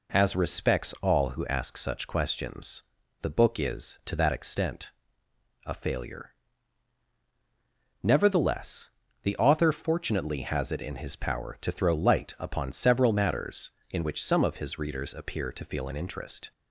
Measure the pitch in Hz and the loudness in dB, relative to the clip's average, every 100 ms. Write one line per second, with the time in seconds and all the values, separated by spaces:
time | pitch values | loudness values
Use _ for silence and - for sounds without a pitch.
0 | _ 101 98 92 85 - - 92 - - | _ 2 4 4 2 2 2 2 0 -2
1 | 95 80 65 65 78 67 - - - - | 2 4 2 -2 -2 -2 -2 0 -2 -2
2 | - 85 73 - 65 - - - _ _ | -2 0 0 -2 -6 -2 -2 -2 _ _
3 | _ _ 85 80 117 - 67 57 - - | _ _ -2 4 2 2 -4 0 -2 -2
4 | - 78 78 71 - - 85 - - _ | -6 2 2 2 -2 0 -2 -4 -10 _
5 | _ _ _ _ _ _ 78 73 - 64 | _ _ _ _ _ _ -10 -6 -4 -4
6 | 58 - - _ _ _ _ _ _ _ | -6 -12 -16 _ _ _ _ _ _ _
7 | _ _ _ _ _ _ _ _ _ _ | _ _ _ _ _ _ _ _ _ _
8 | 101 143 202 190 92 53 - - - _ | 2 4 4 4 2 0 -4 -6 -6 _
9 | _ _ 101 - 117 151 165 143 - 170 | _ _ -4 2 4 4 2 2 -2 -2
10 | - 101 76 71 65 73 67 76 62 67 | 0 0 0 -4 -2 -2 0 -4 -6 -8
11 | 69 - - 60 57 - - - 90 78 | -6 -4 -2 -4 -6 -6 -6 0 0 2
12 | 101 85 - - - 78 67 - 123 123 | 2 2 -2 -10 -6 -4 -2 2 4 4
13 | 123 104 98 58 - - - _ _ 90 | 2 2 0 -2 -2 -2 -2 _ _ -2
14 | 78 - - 156 95 - 71 - 76 67 | -2 0 2 4 2 0 -6 -4 -4 -4
15 | 69 76 - 80 65 - 76 73 65 71 | -6 -6 -6 -4 -4 -6 -6 -6 -4 -4
16 | 90 - - - - _ _ | -6 -8 -4 -4 -4 _ _